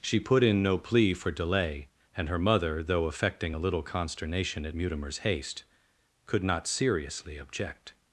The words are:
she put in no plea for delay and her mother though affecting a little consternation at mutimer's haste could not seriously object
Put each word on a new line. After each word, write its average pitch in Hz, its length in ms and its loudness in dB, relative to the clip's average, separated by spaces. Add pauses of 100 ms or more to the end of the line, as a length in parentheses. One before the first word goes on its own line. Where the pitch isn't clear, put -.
she - 180 0
put 131 240 4
in 104 200 6
no 95 140 4
plea 107 360 4
for 87 180 -4
delay 82 580 -2 (280)
and 85 100 -2
her 85 120 -2
mother 85 440 2
though 82 220 2
affecting 82 500 -2
a 76 60 -6
little 85 260 0
consternation 85 800 -4
at 78 120 -8
mutimer's 80 460 -4
haste 85 440 -4 (640)
could 98 180 0
not 90 240 -2
seriously 78 720 -2
object - 560 -10 (180)